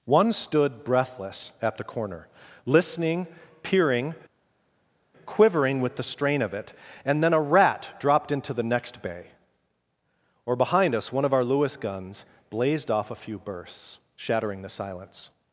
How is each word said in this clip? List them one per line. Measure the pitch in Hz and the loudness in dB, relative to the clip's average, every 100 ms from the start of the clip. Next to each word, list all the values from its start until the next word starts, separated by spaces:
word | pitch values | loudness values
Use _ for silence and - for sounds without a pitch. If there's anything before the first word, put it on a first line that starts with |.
One | - 151 220 | 4 4 4
stood | 214 - 151 143 123 | 0 0 2 2 -2
breathless | - 127 127 - 95 - - _ | 0 2 2 -6 -12 -10 -14 _
at | 113 - | -4 -4
the | |
corner, | - 123 104 85 - - - - | -10 -6 -6 -8 -16 -20 -20 -12
listening, | - 156 175 - 160 170 175 - - - | 4 4 4 -2 -2 -2 -6 -14 -20 -16
peering, | - 190 156 120 143 160 - _ _ _ _ _ _ _ _ _ - | 0 2 4 2 -2 -8 -18 _ _ _ _ _ _ _ _ _ -8
quivering | - 214 170 131 135 | 4 6 6 2 2
with | 123 - | -2 -4
the | |
strain | - - 143 143 | -8 -2 0 0
of | 107 | -2
it, | 98 - - - - | -4 -10 -20 -20 -8
and | - 151 | -2 2
then | 165 | 4
a | 160 | 2
rat | 147 175 170 104 - - | 4 6 6 2 -10 -2
dropped | 143 147 - | 2 2 2
into | 143 - | -4 -2
the | 117 | -4
next | 113 120 - - | 0 -2 -2 -12
'bay,' | 95 87 - _ _ _ _ _ _ _ _ _ _ _ - | -12 -12 -16 _ _ _ _ _ _ _ _ _ _ _ -4
or | 123 | 0
behind | 139 175 185 | 2 4 2
us | 117 - | 0 -2
one | 131 143 | -2 2
of | |
our | 131 | 2
Lewis | 120 135 143 - | 2 2 0 -2
guns | 110 95 92 104 - _ _ | -8 -8 -10 -16 -18 _ _
blazed | 107 127 156 - | -2 0 -2 -2
off | 107 101 | -2 -2
a | |
few | 113 - 104 | -10 -10 -10
bursts, | - 90 85 - - - _ - | -8 -10 -12 -16 -16 -18 _ -12
shattering | - 113 107 98 | -2 -2 -2 -6
the | 95 | -10
silence. | - 98 90 95 - - _ _ | -8 -8 -10 -14 -18 -20 _ _